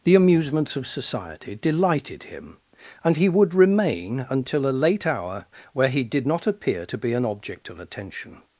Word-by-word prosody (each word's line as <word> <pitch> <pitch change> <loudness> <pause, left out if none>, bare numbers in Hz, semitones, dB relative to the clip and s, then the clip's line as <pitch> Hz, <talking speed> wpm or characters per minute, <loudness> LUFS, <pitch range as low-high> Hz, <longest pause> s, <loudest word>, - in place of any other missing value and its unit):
The 175 +2 +7
amusements 160 -6 +4
of 135 -3 -5
society 100 - -7
delighted 160 - -1
him; - - -15 0.5
and 165 -1 +2
he 190 +4 +4
would 195 0 +3
remain 180 - +2
until 135 +2 -1
a - - +1
late 160 +9 +1
hour, 100 - -4 0.3
where 135 0 +2
he 135 0 0
did 135 +3 -3
not 165 +6 -1
appear 200 - -2
to - - -7
be 120 -1 -3
an 125 +1 0
object 105 -2 -7
of - - -16
attention. - - -12
150 Hz, 175 wpm, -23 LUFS, 125-175 Hz, 0.5 s, The